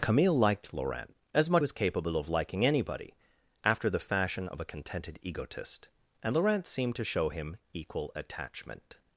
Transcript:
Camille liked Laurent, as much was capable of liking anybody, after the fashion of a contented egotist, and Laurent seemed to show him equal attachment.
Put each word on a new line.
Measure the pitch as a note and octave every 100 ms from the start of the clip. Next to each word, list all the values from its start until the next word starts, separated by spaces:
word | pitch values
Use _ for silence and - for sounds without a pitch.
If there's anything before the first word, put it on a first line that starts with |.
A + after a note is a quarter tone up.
Camille | - A#2 F#3 D3
liked | G#2+ G2+ -
Laurent, | - C2 B1 - _ _
as | - D#3+
much | E3+
was | D3
capable | - G2 F#2 E2 D#2+
of | D#2
liking | E2 D#2 F#2
anybody, | B2+ D3 G2 D2 - _ _ _ _ _
after | G#2+ A2 A2
the | F2+
fashion | - G2 F#2 - F#2
of | D#2+
a | E2
contented | D#2 - F2+ E2+ D2+
egotist, | - D2 C2 - - - - _ _ _
and | A2+
Laurent | C#3+ G3+ G#3 F3+
seemed | - B2
to | A#2
show | A2 - D#2+
him | D#2+ D#2 F2+ _
equal | E2+ D#2+ E2 D2+
attachment. | D2+ D#2 - C#2 - - G1+ _ - _